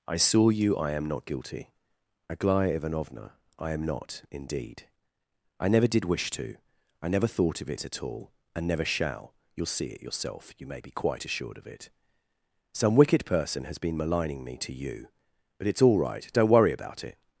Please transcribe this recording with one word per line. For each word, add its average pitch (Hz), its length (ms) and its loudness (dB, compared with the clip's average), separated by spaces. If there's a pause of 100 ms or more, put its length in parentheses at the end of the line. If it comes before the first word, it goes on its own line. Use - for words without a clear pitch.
I 82 100 -2
saw 110 320 4
you 104 280 2
I 76 140 -2
am 76 160 -4
not 73 180 -6
guilty, 64 460 -8 (580)
Aglaya 95 440 2
Ivanovna, 76 600 -4 (260)
I 80 120 -4
am 78 140 -4
not, - 460 -6
indeed. 69 520 -10 (760)
I 90 80 0
never 113 200 6
did 110 180 2
wish 85 260 -2
to, 55 240 -8 (460)
I 80 60 -6
never 98 200 2
thought 87 340 0
of 67 80 -8
it 71 160 -8
at - 160 -10
all, 57 300 -8 (240)
and 85 120 -2
never 82 160 2
shall, 57 500 -4 (220)
you'll 85 100 -4
see - 220 -6
it - 140 -12
yourself, - 560 -10
you 135 80 -14
may 65 160 -10
be - 100 -16
quite - 340 -2
assured 53 320 -8
of - 100 -18
it. - 220 -16 (840)
Some 110 220 2
wicked 147 300 8
person 73 400 -2
has 76 120 -10
been 82 200 -2
maligning 78 460 -2
me 62 140 -10
to - 160 -10
you; 64 360 -10 (480)
but 101 100 -2
it's 101 140 0
all 120 180 8
right. 60 340 -4
Don't 110 160 4
worry 110 220 8
about - 320 -10
it." - 140 -14 (220)